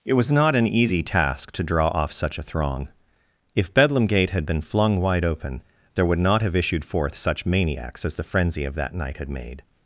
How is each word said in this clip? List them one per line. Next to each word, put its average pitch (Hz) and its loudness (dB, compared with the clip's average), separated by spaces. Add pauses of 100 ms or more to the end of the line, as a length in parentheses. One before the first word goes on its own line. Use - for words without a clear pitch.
It 120 0
was 123 4
not 147 4
an 117 4
easy 92 2
task 73 -2
to 95 -4
draw 80 2
off 80 0
such - -4
a 71 -10
throng. 71 -4 (680)
If 90 -2
Bedlam 135 4
gate 95 2
had 87 -2
been 78 -2
flung 107 0
wide 90 2
open, 76 -4 (340)
there 92 2
would 85 2
not 98 2
have 95 -2
issued 85 0
forth 76 -2
such - -2
maniacs 80 -2
as 80 -4
the 80 -6
frenzy 85 -2
of 67 -6
that 71 -6
night 71 -6
had 67 -10
made. 64 -10 (220)